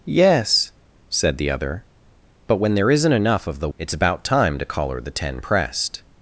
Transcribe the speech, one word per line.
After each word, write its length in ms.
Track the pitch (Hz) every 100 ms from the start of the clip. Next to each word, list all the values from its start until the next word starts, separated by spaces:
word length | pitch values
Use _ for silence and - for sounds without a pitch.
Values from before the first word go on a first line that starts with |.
'Yes,' 680 | - 151 190 156 110 - - - _ _ -
said 280 | - 85 65
the 120 | 71
other, 340 | 67 69 82 - _ - _ _ _ -
'but 100 | 101
when 160 | 107
there 160 | 101 104
isn't 240 | 147 160
enough 320 | 123 107 107
of 140 | - 71
the" 100 | 76 -
"it's 140 | 82
about 300 | 80 90 90
time 360 | - 135 101 71
to 60 | 69
collar 360 | - 71 64
the 80 | 60
ten 320 | - 76 64
pressed.' 640 | - 101 73 - - - - -